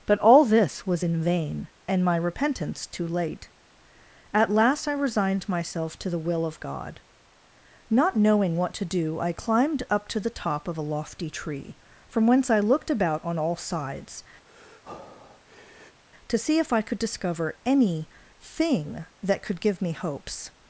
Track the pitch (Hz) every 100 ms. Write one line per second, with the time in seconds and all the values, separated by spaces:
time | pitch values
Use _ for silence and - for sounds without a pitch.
0 | - 202 220 269 254 220 180 - - 180
1 | 170 165 165 175 151 151 - _ - 185
2 | 180 170 175 - 294 269 151 156 - -
3 | 165 175 165 - - _ _ _ _ -
4 | - - - 208 220 214 226 294 - 285
5 | 277 220 190 190 - 180 160 170 160 -
6 | 185 170 160 165 165 156 143 135 - 151
7 | _ _ _ _ _ _ _ - _ 226
8 | 339 233 208 208 190 165 180 - 175 185
9 | 156 160 175 175 - 226 285 294 - 208
10 | - 220 214 - - 147 - 160 151 151
11 | 151 - 160 - - 139 - - - -
12 | - 226 220 254 254 214 208 294 - 247
13 | 175 156 170 170 156 170 - 170 135 139
14 | - - - - _ - - - - -
15 | - - - - _ - - - - _
16 | _ - - 233 - 320 311 226 214 208
17 | - - 175 160 156 - 240 277 214 160
18 | 156 - - _ - - 330 220 147 147
19 | 160 _ 185 196 - 180 214 190 180 160
20 | 175 143 - - - _